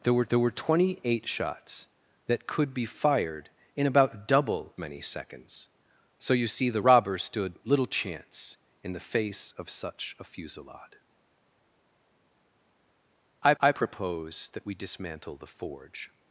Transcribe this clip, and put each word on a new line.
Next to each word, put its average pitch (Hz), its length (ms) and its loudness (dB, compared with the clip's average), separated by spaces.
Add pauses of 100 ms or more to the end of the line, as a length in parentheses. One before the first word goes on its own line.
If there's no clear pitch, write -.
There 123 100 4
were 123 160 4
there 120 100 4
were 120 120 4
twenty 175 540 2
eight 120 220 0
shots - 600 -6 (400)
that 120 200 0
could 143 280 -2
be 123 120 -2
fired 87 640 0 (260)
in 143 100 2
about 131 400 4
double 123 520 2
many 73 240 -8
seconds, - 680 -10 (500)
so - 160 0
you 120 140 2
see 123 220 0
the 107 120 0
robber 101 380 6
stood 95 460 -4
little 131 220 4
chance - 680 -8 (260)
in 95 100 -6
the 87 80 -6
face - 580 -4
of 90 100 -12
such - 500 -10
a 98 60 -14
fusillade. 76 720 -14 (2500)
I 147 180 6
I 143 120 6
propose 85 760 -4
that - 160 -12
we 101 100 -4
dismantle 85 600 -8
the 69 100 -16
forge.' 69 600 -12 (220)